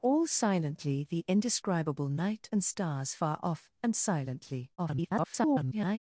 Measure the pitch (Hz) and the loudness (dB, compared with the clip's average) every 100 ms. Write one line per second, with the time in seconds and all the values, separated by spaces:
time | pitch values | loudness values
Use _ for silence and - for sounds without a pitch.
0 | 247 302 330 - 214 185 151 151 143 139 | 4 4 2 2 2 2 0 -2 -2 -2
1 | 147 170 - 196 233 - - 170 156 139 | -2 -4 2 2 2 -2 0 0 0 -2
2 | 143 143 185 214 - 208 180 - 175 139 | -2 0 -2 -4 -2 -2 0 -2 -2 -2
3 | 135 - 160 151 180 160 - _ 240 220 | -4 -2 -2 0 -2 -4 -8 _ -2 0
4 | - 165 131 127 - 131 127 - 165 143 | 0 0 -2 -6 -6 -8 -8 -4 -2 -2
5 | 170 196 - - 311 269 131 214 185 220 | 0 0 -2 0 2 2 0 0 -2 -2